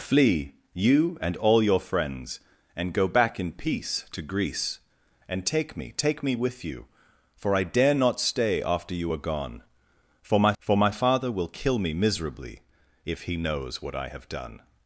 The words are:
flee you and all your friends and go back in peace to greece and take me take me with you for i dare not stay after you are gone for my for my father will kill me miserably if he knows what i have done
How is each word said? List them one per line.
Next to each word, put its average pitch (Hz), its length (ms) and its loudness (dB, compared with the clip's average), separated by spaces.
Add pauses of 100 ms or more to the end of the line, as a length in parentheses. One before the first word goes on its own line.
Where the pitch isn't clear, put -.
flee 104 540 2 (180)
you 143 480 2
and 87 160 -2
all 110 260 6
your 101 160 4
friends 69 600 -4 (360)
and 87 180 -4
go 95 140 2
back 113 320 2
in 90 140 -2
peace - 580 -6
to - 100 -10
greece 92 580 -4 (480)
and 92 180 -6
take 160 320 -2
me 64 180 -10
take 151 260 -2
me 135 140 -2
with 123 300 -4
you 67 220 -8 (500)
for 101 180 0
i 95 80 4
dare 127 300 4
not 127 260 2
stay 104 420 0
after 87 320 -2
you 85 200 -2
are 80 60 -2
gone 71 440 -6 (600)
for - 180 2
my 104 180 4
for 104 180 2
my 101 140 4
father 127 420 0
will 90 160 -2
kill 127 300 -2
me 87 140 -2
miserably 80 680 -2 (440)
if 82 180 -6
he 87 140 -4
knows 76 460 -4
what 69 120 -8
i 67 140 -6
have - 200 -14
done 60 320 -10 (240)